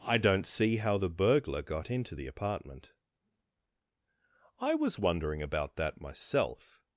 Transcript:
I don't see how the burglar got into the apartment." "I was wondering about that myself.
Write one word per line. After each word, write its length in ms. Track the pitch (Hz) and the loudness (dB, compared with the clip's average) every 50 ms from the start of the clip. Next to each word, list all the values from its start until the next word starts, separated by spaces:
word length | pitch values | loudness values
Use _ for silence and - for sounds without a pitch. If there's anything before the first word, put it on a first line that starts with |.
| - | 0
I 140 | - 117 | 2 2
don't 300 | 117 107 104 95 98 92 | 4 6 6 4 4 2
see 300 | - - - 117 110 113 | -4 0 2 2 2 2
how 200 | 110 110 110 104 | 0 0 0 0
the 140 | 98 98 90 | 2 0 -2
burglar 520 | 82 87 95 110 135 147 123 - 69 76 | 0 2 4 4 4 4 2 -2 -6 -6
got 300 | 73 - 80 78 - - | -6 -4 -6 -6 -4 -4
into 240 | 123 127 120 - 80 | -4 -4 -4 -6 -8
the 140 | 71 67 | -8 -8
apartment." 640 | 65 - - 101 101 104 - - 69 67 69 - - _ _ _ _ _ _ _ _ _ _ _ _ _ _ _ _ _ _ _ _ _ _ _ _ _ _ _ _ _ _ _ - _ _ | -10 -8 -6 -6 -4 -4 -6 -8 -12 -16 -16 -18 -20 _ _ _ _ _ _ _ _ _ _ _ _ _ _ _ _ _ _ _ _ _ _ _ _ _ _ _ _ _ _ _ -20 _ _
"I 160 | - 294 320 | 0 0 2
was 240 | 302 302 247 - - | 2 2 0 0 2
wondering 420 | 101 87 85 85 78 76 76 76 | 2 2 2 2 -2 -2 -2 -4
about 340 | 76 71 80 76 73 - _ | -4 -2 -2 -2 -2 -4 _
that 220 | - 80 76 - - | -4 -4 -4 -4 -6
myself. 840 | 73 71 69 - - - - 139 101 62 - _ - - - _ _ _ _ | -14 -14 -12 -10 -8 -2 0 0 0 0 -4 _ -20 -20 -20 _ _ _ _